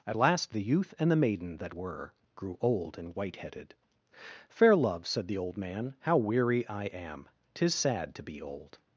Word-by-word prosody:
At 105 +1 -4
last 165 +7 +3
the 105 -3 -4
Youth 175 - 0
and 165 0 +3
the - - +5
Maiden 100 - 0
that 85 +1 -10
were, 85 -1 -10 0.2
grew 95 -2 -9
old 105 -10 0
and 85 0 -12
white 100 -3 -6
headed. - - -13 0.7
"Fair 230 -2 +7
Love," 85 - 0
said - - -2
the 100 - -4
old 90 +1 -6
man, 105 +8 -6
"how 165 +1 +4
weary 120 +2 +2
I 100 -1 -7
am! 80 -7 -10 0.3
'Tis 170 0 +2
sad 140 -7 -1
to - - -13
be - - -12
old." 70 0 -13
105 Hz, 195 wpm, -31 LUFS, 90-135 Hz, 0.7 s, Fair